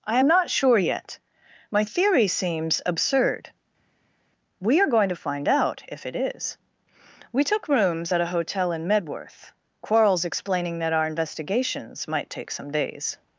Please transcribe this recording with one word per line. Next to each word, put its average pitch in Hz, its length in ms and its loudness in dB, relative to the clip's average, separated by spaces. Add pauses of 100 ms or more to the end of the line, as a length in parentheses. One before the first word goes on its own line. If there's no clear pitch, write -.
"I 233 160 2
am 269 120 4
not 349 200 4
sure 247 300 4
yet. 147 400 -2 (540)
My 208 100 2
theory 339 460 2
seems 160 580 -2
absurd. 175 640 0 (1080)
We 254 220 2
are 392 80 2
going 220 200 4
to 175 160 -6
find 143 220 -2
out 220 400 0
if 143 200 -10
it 127 80 -8
is." - 420 -6 (760)
We 269 120 2
took 415 260 0
rooms 180 420 2
at 170 120 2
a 170 120 0
hotel 175 380 0
in 165 160 -4
Medworth, 160 640 -2 (300)
Quarles 214 420 4
explaining 175 560 -4
that 165 140 0
our 160 140 2
investigations 156 1000 -4
might 156 220 -4
take - 220 -10
some 143 200 -8
days. 143 460 -4 (220)